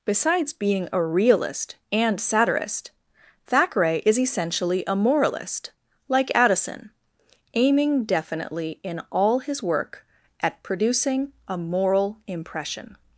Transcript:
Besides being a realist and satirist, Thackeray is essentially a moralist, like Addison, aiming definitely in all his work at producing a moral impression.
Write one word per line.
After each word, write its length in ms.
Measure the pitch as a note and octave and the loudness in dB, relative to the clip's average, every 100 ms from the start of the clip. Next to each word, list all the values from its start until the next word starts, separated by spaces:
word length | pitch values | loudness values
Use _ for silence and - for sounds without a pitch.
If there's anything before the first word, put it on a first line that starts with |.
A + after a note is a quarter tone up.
Besides 480 | - G3+ D#4 F4+ C#4+ | -2 0 2 0 -2
being 360 | - G3+ G3 F3+ | -2 0 0 0
a 120 | F#3 | -2
realist 720 | D#3+ E3+ A#3 G3+ - - - - _ | 2 4 6 4 2 -6 -10 -12 _
and 300 | G#3+ A3+ G3+ | 0 0 0
satirist, 680 | - G#3+ A3+ - - - - _ _ _ _ _ - | 0 2 2 0 -4 -8 -12 _ _ _ _ _ 0
Thackeray 560 | B3+ F4+ G#3+ E3 E3 | 0 2 2 2 2
is 140 | G#3 A3 | 2 2
essentially 680 | B3+ - E3+ - F3 F#3 - | 0 -2 -4 -2 -2 -2 -2
a 80 | |
moralist, 760 | G3 A3 D4+ F3 - - - - _ _ _ _ | 0 2 2 2 -2 -8 -10 -12 _ _ _ _
like 240 | C4 C4 | -2 2
Addison, 580 | - A#3+ F#3 - - - _ _ _ _ _ _ | 2 4 2 -2 -12 -16 _ _ _ _ _ _
aiming 500 | A#3 C4 C#4 D4 C#4+ | 0 4 4 2 0
definitely 760 | A3 E3+ - D#3+ - E3 D#3+ - | 0 -2 -2 -6 -6 -6 -6 -8
in 180 | - E3+ - | -8 -8 -4
all 280 | F#3 G#3 B3+ | 2 2 2
his 220 | C4 C#4+ | -2 -4
work 440 | F3+ D3+ - - _ _ _ _ | 0 0 -2 -12 _ _ _ _
at 220 | E3 - | -4 -4
producing 680 | - F#3 A3 B3 C#4 C4 C#4 _ - | -6 0 0 0 -2 -2 -4 _ -8
a 80 | F3+ | -6
moral 640 | E3+ F3+ F#3+ F#3+ G3 G#3+ - | -2 0 2 2 0 -6 -10
impression. 720 | F3 D#3 D#3+ C#3+ - - - _ | -8 -6 -8 -8 -10 -14 -20 _